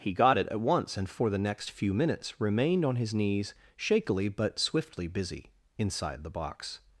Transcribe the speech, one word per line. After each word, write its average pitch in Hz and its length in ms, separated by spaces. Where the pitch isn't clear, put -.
He 98 120
got 120 260
it 92 80
at 110 120
once 143 380
and 98 100
for 117 220
the 98 80
next 104 320
few 98 240
minutes 127 480
remained 127 420
on 131 120
his 113 180
knees 101 400
shakily 104 540
but 101 280
swiftly - 480
busy 90 460
inside 80 460
the 80 80
box. - 500